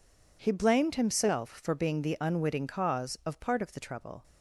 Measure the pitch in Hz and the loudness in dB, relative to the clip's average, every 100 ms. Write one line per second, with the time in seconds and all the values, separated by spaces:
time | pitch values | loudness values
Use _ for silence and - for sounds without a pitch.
0 | _ _ - - 214 190 220 240 320 262 | _ _ -20 -2 -2 2 4 4 2 2
1 | 226 - 214 139 113 - - 147 160 156 | 0 2 2 2 -2 -6 -4 0 0 0
2 | 147 160 160 175 156 147 139 - 185 127 | -2 -2 0 0 0 0 -4 -2 0 0
3 | 127 - 160 151 - 247 196 - - 120 | -4 -6 -8 -6 -2 -2 -2 -8 -10 -10
4 | - - - _ | -10 -14 -16 _